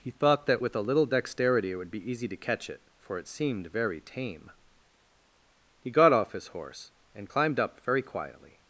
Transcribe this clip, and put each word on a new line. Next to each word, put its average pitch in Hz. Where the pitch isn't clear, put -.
He -
thought 143
that 123
with 120
a 107
little 135
dexterity 123
it -
would 90
be 104
easy 117
to 95
catch -
it, -
for 95
it -
seemed 117
very 104
tame. 110
He 127
got 151
off 107
his -
horse, -
and 101
climbed 143
up 110
very 131
quietly. 69